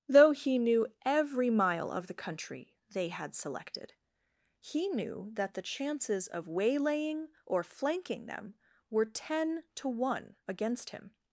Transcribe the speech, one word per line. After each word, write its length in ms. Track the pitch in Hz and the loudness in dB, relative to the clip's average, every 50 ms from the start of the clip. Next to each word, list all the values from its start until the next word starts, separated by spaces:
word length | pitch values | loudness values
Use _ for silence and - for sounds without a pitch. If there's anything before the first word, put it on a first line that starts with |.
| _ | _
Though 240 | - 262 277 294 311 | 8 10 10 10 10
he 260 | 285 - - 277 262 | 8 4 0 0 2
knew 360 | 247 233 233 233 226 220 220 _ _ - | 2 4 4 4 4 2 0 _ _ -2
every 440 | 262 285 302 302 285 277 247 254 247 | 2 2 2 2 2 0 0 2 4
mile 420 | 226 214 190 180 170 165 - - | 4 4 4 4 2 0 -2 -4
of 160 | - 180 180 | -4 -6 -6
the 60 | - - | -6 -12
country 640 | - - 190 165 151 - - 135 127 - _ _ _ _ _ | -10 -8 -8 -8 -8 -8 -10 -12 -12 -14 _ _ _ _ _
they 200 | 202 196 180 165 | -6 -4 -4 -4
had 260 | 175 - 156 147 - | -6 -8 -8 -8 -6
selected, 580 | - - 147 139 - - - - - - - _ _ _ _ _ _ _ _ _ _ _ _ _ _ | -6 -6 -6 -6 -8 -8 -10 -12 -12 -12 -14 _ _ _ _ _ _ _ _ _ _ _ _ _ _
he 280 | - - - 302 359 | -18 -4 -4 -2 -2
knew 420 | 403 349 226 - - - - 185 208 220 | 0 -2 -2 -2 -4 -6 -8 -10 -8 -4
that 200 | 214 196 196 - | -4 -4 -4 -4
the 80 | 285 | -8
chances 640 | 277 - - - 277 285 302 285 - - 208 190 185 | -8 -6 -6 -4 -4 -4 -4 -4 -2 -2 -2 -2 -2
of 200 | - - 170 160 | -4 -6 -8 -8
waylaying 840 | 160 160 180 202 233 277 294 277 294 294 302 302 311 311 311 320 311 _ _ _ | -4 -2 2 2 2 2 2 0 0 0 0 -2 -4 -4 -6 -8 -10 _ _ _
or 180 | - - 175 | -2 -2 -2
flanking 640 | 175 - - - 269 285 330 370 359 - 220 - - | -2 -4 -6 -2 -2 0 0 -2 -4 -6 -8 -8 -8
them 280 | - - - - 185 208 _ _ _ _ _ _ _ | -10 -10 -10 -10 -14 -18 _ _ _ _ _ _ _
were 140 | 220 220 220 | 0 0 0
ten 600 | 220 - - - - 311 320 320 320 320 330 - _ _ | 0 -4 -12 -6 -4 -2 0 0 -2 -2 -4 -8 _ _
to 120 | - - 269 | -6 -6 -4
one 480 | 240 226 254 262 214 - - - - _ _ | -2 0 0 -2 -2 -4 -6 -12 -20 _ _
against 440 | - 185 - 208 226 240 - - - | -10 -6 -4 -2 -2 -2 -4 -6 -10
him. 240 | - - - 196 _ _ _ _ | -14 -14 -16 -18 _ _ _ _